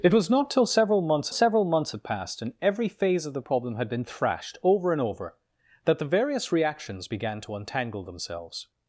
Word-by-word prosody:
It 180 - +7
was 220 -4 +5
not 275 +3 +4
till 255 -3 +5
several 215 -2 +4
months 155 -4 0
several 225 -3 +4
months 160 -6 +1
had 110 - -11
passed, 95 +1 -6
and 115 +3 -6
every 205 +4 +1
phase 185 -4 0
of 145 - -8
the 135 - -5
problem 125 -3 -2
had 125 -2 -3
been 120 +2 -4
thrashed - - -3
over 180 -1 +4
and 150 -5 0
over, 110 -5 -5 0.5
that 160 -1 +4
the 155 - -3
various 235 - 0
reactions 150 - -1
began 110 -1 -5
to 105 -1 -9
untangle 105 -1 -5
themselves. 85 -2 -9
155 Hz, 205 wpm, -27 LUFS, -, 0.5 s, It